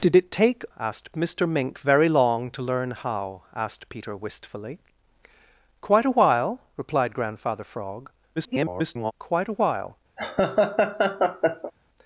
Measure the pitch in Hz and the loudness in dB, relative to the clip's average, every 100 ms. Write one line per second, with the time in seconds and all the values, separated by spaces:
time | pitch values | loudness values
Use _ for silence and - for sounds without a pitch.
0 | 180 180 - - 226 240 - - 113 - | 6 4 4 2 2 2 -12 -8 -8 -8
1 | - 156 165 - 170 156 127 - 139 139 | -12 -6 -4 -2 0 0 -2 -4 2 4
2 | 165 151 123 117 123 131 127 127 127 120 | 6 4 4 2 -4 -6 -4 -2 -4 -6
3 | 127 107 98 95 _ 117 107 - - 117 | -6 -4 -6 -10 _ -6 -6 -8 -16 -14
4 | 107 101 104 - - 104 107 160 _ _ | -10 -8 -10 -10 -14 -12 -12 -14 _ _
5 | _ _ _ _ _ _ _ _ - 208 | _ _ _ _ _ _ _ _ 2 4
6 | 262 247 175 120 143 254 _ - - 147 | 4 6 6 6 2 -4 _ -14 -2 0
7 | 123 107 113 107 120 107 104 117 98 104 | 0 -2 -4 -4 -6 -6 -8 -10 -10 -10
8 | 135 _ _ 160 - 247 156 180 160 120 | -16 _ _ -10 -4 -2 -2 -2 -6 -4
9 | 113 - - 170 196 214 190 107 95 - | -6 -8 -4 -2 -2 -2 0 0 -8 -14
10 | _ - - - 190 - 202 - 202 - | _ -14 -6 -2 0 2 2 2 0 0
11 | 196 - 180 - 160 160 - _ _ _ | -2 0 -2 0 -2 -2 -14 _ _ _